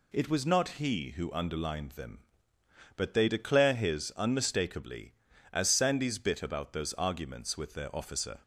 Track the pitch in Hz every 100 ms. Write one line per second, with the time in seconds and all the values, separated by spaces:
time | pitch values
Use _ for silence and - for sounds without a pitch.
0 | _ 139 143 151 139 180 170 - 147 101
1 | 65 71 85 82 87 80 82 78 71 -
2 | 60 50 _ _ _ _ _ - - -
3 | 92 113 113 113 - 139 139 123 98 76
4 | - - 110 131 127 101 90 - 65 60
5 | 53 _ _ - - - 95 - 131 139
6 | 127 104 98 85 76 73 71 78 76 -
7 | 92 82 71 62 58 - 76 80 71 76
8 | - 67 - 55